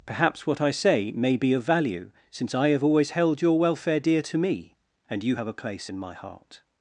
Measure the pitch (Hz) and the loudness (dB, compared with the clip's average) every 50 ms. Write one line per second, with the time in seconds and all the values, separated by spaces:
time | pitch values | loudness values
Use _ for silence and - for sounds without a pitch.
0 | - - 110 101 165 160 - - - 160 139 - 147 143 135 - - 202 165 113 | -10 -8 0 0 0 0 0 -2 -4 -4 -2 0 0 0 0 2 2 2 2 2
1 | 101 107 - 117 120 131 131 117 143 131 127 131 113 160 165 170 156 120 90 85 | 0 -4 -4 -2 0 0 2 2 2 2 2 0 2 2 2 2 2 -2 -4 -6
2 | 92 104 _ _ _ _ - - 127 113 - 127 139 151 147 135 139 151 151 151 | -10 -14 _ _ _ _ -8 -6 -6 -2 0 2 4 4 4 4 4 4 4 4
3 | 147 - - 170 170 165 151 - 175 170 160 160 170 170 165 - - 170 156 156 | 2 2 0 0 2 2 2 2 2 2 4 4 2 2 0 0 -2 0 0 0
4 | 143 160 160 160 151 - - 160 170 196 147 90 82 - _ _ _ _ _ _ | 2 2 2 2 0 -2 -2 -2 0 0 -2 -4 -6 -14 _ _ _ _ _ _
5 | _ _ 113 104 98 123 123 117 113 110 104 - - 113 101 92 - - 98 95 | _ _ -6 -2 -2 -2 -2 -2 -4 -8 -8 -8 -8 -8 -8 -8 -10 -10 -10 -10
6 | 95 90 85 - - 95 90 - _ _ - - _ _ _ _ | -10 -10 -12 -12 -14 -14 -14 -16 _ _ -20 -20 _ _ _ _